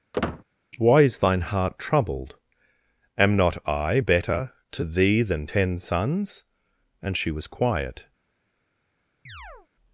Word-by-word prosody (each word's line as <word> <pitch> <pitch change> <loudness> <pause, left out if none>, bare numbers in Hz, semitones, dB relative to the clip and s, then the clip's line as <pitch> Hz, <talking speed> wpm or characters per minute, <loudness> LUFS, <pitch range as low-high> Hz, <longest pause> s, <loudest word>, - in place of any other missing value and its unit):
why 120 +6 +7
is 135 -6 +3
thine 95 -1 +2
heart 95 0 -3
troubled? 65 -1 -2 0.8
am 100 +1 +5
not 90 -4 +2
I 75 - 0
better 130 +2 +1 0.2
to - - -4
thee 95 +7 +3
than 80 -9 -4
ten 90 +1 -1
sons? 140 - -2 0.6
and 95 -2 -4
she 80 - -1
was 75 0 -5
quiet. 90 - -3
95 Hz, 110 wpm, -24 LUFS, 85-115 Hz, 0.8 s, why